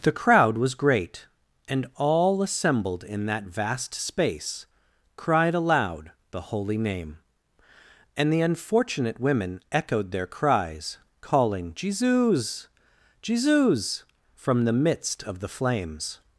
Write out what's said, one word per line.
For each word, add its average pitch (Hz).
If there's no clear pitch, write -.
The 156
crowd 147
was 127
great, 120
and 131
all 170
assembled 110
in 104
that 107
vast 107
space -
cried 165
aloud 117
the 92
Holy 104
Name; 90
and 151
the 160
unfortunate 165
women 104
echoed 110
their 92
cries, 90
calling 101
Jesus! 208
Jesus! 233
from 123
the 117
midst 135
of 92
the 98
flames." 95